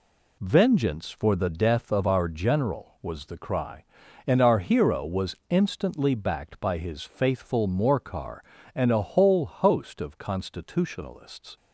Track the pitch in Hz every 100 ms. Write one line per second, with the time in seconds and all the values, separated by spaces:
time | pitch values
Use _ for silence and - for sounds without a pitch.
0 | _ _ _ _ 95 139 247 214 110 80
1 | - - 107 95 92 80 113 117 - 104
2 | 95 95 87 78 101 151 120 78 - _
3 | 92 80 - 85 - 90 76 - _ -
4 | - - - 127 123 110 87 247 165 76
5 | 76 92 95 - _ 175 202 - 190 156
6 | 139 123 95 78 - - 101 87 85 78
7 | - - 131 131 - 120 101 92 113 139
8 | - 82 62 57 _ - - - 123 110
9 | - - 196 185 139 - 196 135 - -
10 | 76 - - 95 - 90 - - 180 -
11 | 69 60 - - - - _